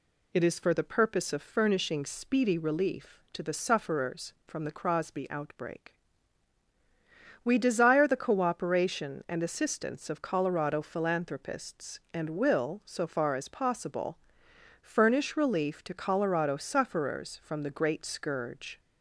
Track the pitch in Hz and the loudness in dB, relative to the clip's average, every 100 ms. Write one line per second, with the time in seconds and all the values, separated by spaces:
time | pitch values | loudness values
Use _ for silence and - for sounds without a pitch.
0 | _ _ _ 185 170 - 175 165 156 - | _ _ _ 2 2 2 0 0 0 2
1 | 220 190 - 147 - - 214 190 - 151 | 2 2 -2 -6 -4 0 2 2 0 -4
2 | 143 - - 269 226 165 156 156 190 131 | -4 -10 -2 0 2 0 0 0 -2 -4
3 | - - _ - 156 151 - 220 - 151 | -14 -20 _ -8 -6 -6 2 2 2 -2
4 | 127 - - _ _ 160 151 - 185 170 | -2 -6 -14 _ _ -8 -8 -4 0 0
5 | 156 151 135 147 151 - 120 - - _ | -2 -10 -8 -8 -10 -12 -12 -12 -18 _
6 | _ _ _ _ _ _ _ _ _ _ | _ _ _ _ _ _ _ _ _ _
7 | _ - - - 240 240 247 220 240 269 | _ -20 -20 -6 2 4 4 6 6 8
8 | 294 262 - 196 175 175 175 180 180 - | 6 2 2 2 2 0 2 2 2 -2
9 | 143 135 - 170 165 - - - - - | -8 -10 -6 -2 -2 -2 -4 -4 -8 -8
10 | - 156 - 185 185 175 151 151 151 170 | -8 -8 -2 0 2 2 2 0 -4 -2
11 | 165 170 175 139 - - - - - - | 0 0 -4 -8 -8 -10 -10 -14 -16 -16
12 | _ 165 156 160 277 175 123 202 - - | _ -6 -4 0 2 2 0 -6 -10 -6
13 | 170 - 151 135 - - 262 233 156 123 | -2 0 0 0 -6 -4 -4 -2 -6 -6
14 | - - _ _ _ - - - - - | -6 -8 _ _ _ -20 -20 -20 -4 4
15 | 220 262 285 - 285 185 147 - - - | 6 4 0 0 2 2 0 -4 -12 -8
16 | - 190 202 170 147 139 - 285 247 175 | 0 2 2 2 2 -2 0 0 0 -2
17 | 139 - - - - 151 143 - 156 160 | -2 -4 -10 -16 -8 -6 -6 0 0 0
18 | - - 156 135 120 139 - - _ _ | -6 -6 -4 -4 -6 -10 -14 -16 _ _